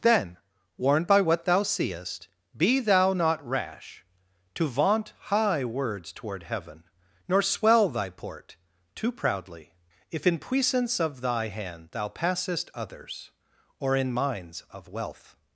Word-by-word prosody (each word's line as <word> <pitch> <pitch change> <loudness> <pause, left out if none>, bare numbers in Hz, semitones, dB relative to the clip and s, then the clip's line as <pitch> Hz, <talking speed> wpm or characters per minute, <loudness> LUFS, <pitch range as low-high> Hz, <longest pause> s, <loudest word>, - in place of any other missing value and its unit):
Then, 100 - +4 0.4
warned 145 +6 +3
by 200 0 +7
what 165 -2 +2
thou 180 +2 +5
seest, 130 - -3 0.3
be 230 +12 +4
thou 190 -5 +5
not 160 -4 +1
rash 135 +2 -5 0.5
To 165 - +1
vaunt 200 - +1
high 205 -8 +1
words 115 -7 -4
toward - - -8
Heaven, 80 +2 -8 0.4
nor 195 +2 +4
swell 215 +2 +5
thy 100 - -3
port 90 - -12 0.4
Too 230 - -1
proudly, 85 - -4 0.3
if 160 -3 -6
in 170 -2 +4
puissance 250 - +1
of 150 -6 -2
thy 120 -3 -1
hand 90 -6 -9
Thou 105 0 -4
passest 180 - -2
others, - - -9 0.5
or 135 0 +1
in 135 -1 0
mines 120 -11 -3
of - - -14
wealth. - - -9
160 Hz, 140 wpm, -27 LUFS, -, 0.5 s, by